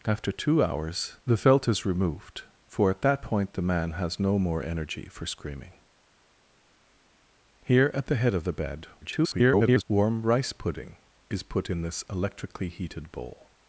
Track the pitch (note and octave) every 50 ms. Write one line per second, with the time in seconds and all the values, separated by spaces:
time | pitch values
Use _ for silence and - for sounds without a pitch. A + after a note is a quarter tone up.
0 | _ A2+ G#2+ - - G2+ F#2 - - C#3+ D#3 D#3+ A2+ E2+ D#2 D2 D#2 D#2+ F2 -
1 | - - - - _ B2+ A#2 G#2+ - C3+ C3+ C#3+ - A#2+ G#2+ - - G2+ F2+ F2+
2 | F#2+ E2+ D2 - - - _ - - _ _ _ _ _ - - G#2 F#2+ F#2+ -
3 | - C3+ C#3 C3+ - - A2+ G#2 G2 F#2+ - - F2 F2+ F2+ E2+ E2 E2 E2 F2
4 | F#2 E2 - - G2 G2 G2+ G2+ F#2 F2 E2 D#2+ C2 D#2+ E2+ E2 D#2 D2 - -
5 | - - - - - - - - - D2 C#2+ C2+ A#1+ F#2 - - _ _ _ _
6 | _ _ _ _ _ _ _ _ _ _ _ _ _ _ _ _ _ _ _ _
7 | _ _ _ _ _ _ _ _ _ _ _ _ _ - B2+ B2+ C3+ C#3+ - C#3
8 | - - D3+ A2 B2 B2 G2+ F2 D#2+ F2+ D#2 - D#2 C#2 C#2 D2+ - - - _
9 | - - - - D#3 - - F3+ B2 B2+ C#3 G2 A2+ A2+ B2 A2+ - - G#2+ G2+
10 | G2+ A2 A2+ A2+ A2 A2+ A#2 C3 C3 - - _ - F#2+ D2+ C#2+ - - - -
11 | _ _ _ _ _ _ G2+ F#2+ - _ - G2 F2+ - F#2 E2+ E2 E2+ E2+ -
12 | - - G2+ F#2 F#2 G2 - - - - - - F#2+ F2 F2 - F2+ D#2+ - D#2+
13 | D2+ E2 - - B1 A#1+ - - - _ _ _ _